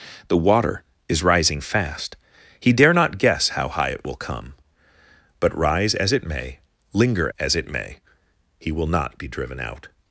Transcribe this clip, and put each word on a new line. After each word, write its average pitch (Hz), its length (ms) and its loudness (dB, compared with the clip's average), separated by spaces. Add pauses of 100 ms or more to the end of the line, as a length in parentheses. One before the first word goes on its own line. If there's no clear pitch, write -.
(260)
The 92 100 2
water 101 460 2 (260)
is 80 140 0
rising 85 380 4
fast. - 540 -4 (440)
He 123 140 4
dare 139 200 6
not 170 240 0
guess 92 320 2
how 67 200 -4
high 71 200 -2
it - 160 -10
will 67 100 -8
come; 60 380 -10 (840)
but - 180 0
rise 85 380 0
as 104 160 0
it 135 140 0
may, 65 340 -8 (340)
linger 101 460 2
as - 160 -2
it 82 140 -4
may, 50 280 -8 (640)
he - 120 -4
will 78 160 -2
not 78 300 -4
be - 100 -12
driven 64 320 -10
out. 57 280 -12 (240)